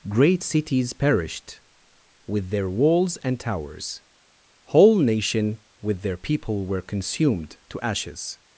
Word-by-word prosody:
Great 150 - +4
cities 135 -8 0
perished, 140 - -1 0.6
with 100 -2 -4
their 100 -3 -1
walls 165 - +3
and 130 -2 -3
towers; 100 -12 -7 0.6
whole 215 -1 +8
nation 110 - +1 0.2
with 105 -3 -3
their 95 -3 -4
people 105 -3 -3
were 95 0 -3
consumed 100 - -2
to - - -10
ashes! - - -5
110 Hz, 120 wpm, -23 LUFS, 100-145 Hz, 0.6 s, whole